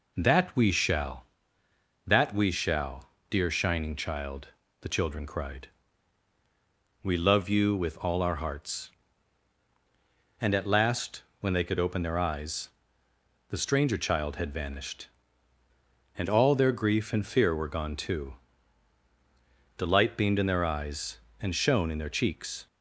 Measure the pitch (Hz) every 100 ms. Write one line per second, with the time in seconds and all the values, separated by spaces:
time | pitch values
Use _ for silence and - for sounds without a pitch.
0 | _ - 104 160 185 - 107 87 - 78
1 | 69 - _ _ _ _ _ _ _ _
2 | - 107 147 101 101 87 - 76 71 67
3 | - _ _ 101 87 - 95 85 78 78
4 | - 76 71 69 - _ _ _ - -
5 | 82 73 73 - 69 67 - _ _ _
6 | _ _ _ _ _ _ _ _ _ _
7 | 95 87 90 101 90 104 104 101 82 -
8 | 90 87 87 78 78 71 - - - _
9 | _ _ _ _ _ _ _ _ _ _
10 | _ _ _ _ 110 98 98 104 113 123
11 | - - _ _ 101 90 87 90 90 92
12 | 82 85 85 73 76 - - _ _ _
13 | _ _ _ _ _ 92 - 139 143 95
14 | - 80 76 - 80 71 71 69 - -
15 | - _ _ _ _ _ _ _ _ _
16 | _ - 90 107 131 139 131 117 107 107
17 | 104 110 98 131 98 80 76 82 78 73
18 | - 85 69 - _ _ _ _ _ _
19 | _ _ _ _ _ _ _ - 85 95
20 | 113 - 104 101 95 90 85 76 73 71
21 | - - _ _ 98 85 - 123 80 78
22 | 76 - 110 80 - - - _